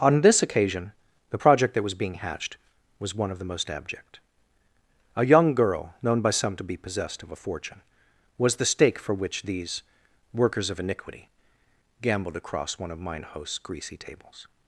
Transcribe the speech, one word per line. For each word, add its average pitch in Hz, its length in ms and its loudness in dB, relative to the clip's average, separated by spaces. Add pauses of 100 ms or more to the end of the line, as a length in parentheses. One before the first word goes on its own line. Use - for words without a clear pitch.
On 143 200 6
this 208 200 8
occasion 98 520 0 (360)
the 110 80 -6
project 127 380 6
that 110 100 0
was 101 100 -4
being 92 220 -4
hatched 87 400 -8 (460)
was 98 120 -8
one 104 180 -2
of 92 80 -8
the 92 120 -8
most 87 180 -6
abject. - 520 -12 (960)
A 117 80 2
young 156 280 8
girl, 90 480 0
known 117 200 2
by 107 100 4
some 101 240 -2
to - 80 -10
be 90 140 -6
possessed 92 440 -8
of 82 120 -12
a - 20 -10
fortune, - 460 -10 (560)
was 123 180 2
the 127 100 -2
stake - 320 4
for - 160 -6
which 95 300 -6
these 92 400 -6 (500)
workers 113 360 0
of 95 100 -6
iniquity - 480 -8 (720)
gambled 98 360 -2
across 80 420 -6
one 90 120 -8
of 82 80 -10
mine 82 260 -8
host's - 320 -12
greasy - 400 -12
tables. - 500 -20 (220)